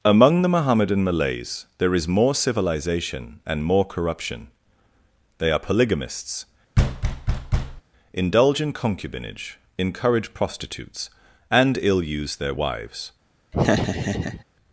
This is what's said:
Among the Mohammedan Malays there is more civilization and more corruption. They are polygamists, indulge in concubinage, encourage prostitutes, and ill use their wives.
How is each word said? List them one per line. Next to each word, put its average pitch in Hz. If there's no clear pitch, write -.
Among 123
the 180
Mohammedan 110
Malays 71
there 90
is 82
more 107
civilization 85
and 76
more 95
corruption. 82
They 82
are 76
polygamists, 95
indulge 117
in 147
concubinage, 64
encourage 110
prostitutes, -
and 127
ill 95
use 73
their 69
wives. 64